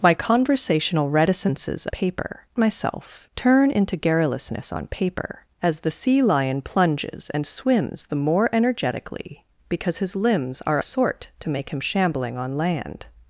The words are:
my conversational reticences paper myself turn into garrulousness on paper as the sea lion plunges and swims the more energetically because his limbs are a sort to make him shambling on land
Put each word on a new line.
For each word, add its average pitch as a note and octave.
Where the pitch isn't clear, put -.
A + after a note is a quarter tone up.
my E3+
conversational F3+
reticences D#3
paper -
myself -
turn C4+
into G3
garrulousness D#3+
on -
paper -
as E3
the D#3+
sea C4+
lion C#3
plunges -
and D3
swims -
the -
more D#3
energetically -
because E3+
his F#3+
limbs F#3
are D3+
a -
sort -
to -
make C#3
him C#3
shambling C3+
on C3
land D#3